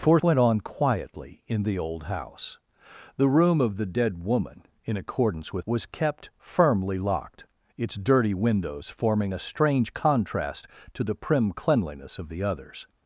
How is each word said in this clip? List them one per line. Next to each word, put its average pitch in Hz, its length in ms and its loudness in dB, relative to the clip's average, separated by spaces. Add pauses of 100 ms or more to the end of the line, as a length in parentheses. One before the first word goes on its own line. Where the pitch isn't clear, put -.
For 160 200 6
went 165 160 4
on 117 220 4
quietly 87 880 -4
in 107 160 0
the 101 120 0
old 82 280 -4
house. - 560 -10 (580)
The 139 100 4
room 160 320 4
of 107 180 0
the 107 80 -2
dead 95 360 -2
woman, 104 400 -2 (240)
in 110 100 -2
accordance 98 560 -2
with 90 140 -6
was 113 200 -2
kept - 440 -6 (100)
firmly 98 600 2
locked, 95 440 -4 (340)
its 117 200 -4
dirty 113 360 4
windows 92 560 0
forming 104 440 0
a 87 60 -4
strange 139 540 0
contrast 101 760 -2 (260)
to - 100 -6
the 104 120 -2
prim 120 360 0
cleanliness 78 680 -2
of 82 120 -10
the 85 160 -4
others. 82 420 -6 (180)